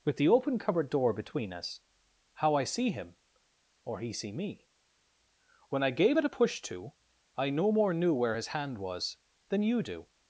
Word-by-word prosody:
With 150 - 0
the 145 - +4
open 255 +1 +5
cupboard 170 - 0
door 135 -3 +3
between 110 -2 -6
us, 85 0 -7 0.5
how 155 -1 +3
I 140 - +3
see 240 - 0
him, 85 - -10 0.7
or - - -7
he 115 0 -6
see 105 0 -6
me? - - -8 1.0
When 135 0 0
I 135 - +4
gave 275 - +5
it 320 -1 +4
a - - +3
push 240 -5 +1
to, 90 0 -9 0.4
I 135 +2 0
no 165 +10 +2
more 215 -4 +4
knew 170 0 +3
where 120 -4 +1
his 115 - -4
hand 145 -5 -4
was, 90 -2 -4 0.3
than 200 +1 +1
you 225 +1 +2
do. 85 - -9
145 Hz, 190 wpm, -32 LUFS, -, 1.0 s, open